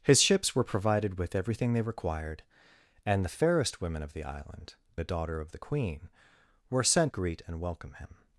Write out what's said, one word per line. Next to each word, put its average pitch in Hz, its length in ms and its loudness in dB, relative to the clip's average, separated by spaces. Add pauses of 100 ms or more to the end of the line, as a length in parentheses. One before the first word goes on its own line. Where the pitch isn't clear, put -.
His 139 200 8
ships - 340 4
were 127 80 2
provided 104 560 0
with 87 160 -4
everything 117 380 0
they 117 80 2
required, 78 640 -4 (600)
and 98 180 4
the 90 60 0
fairest 165 520 2
women 82 200 -4
of 76 120 -10
the 78 100 -8
island, 71 520 -12 (220)
the 82 60 -4
daughter 82 380 -2
of 78 100 -10
the - 80 -14
queen, 104 500 -4 (600)
were 127 140 0
sent 160 300 2
greet 87 380 -2
and 82 140 -8
welcome 87 340 -6
him. - 220 -16 (220)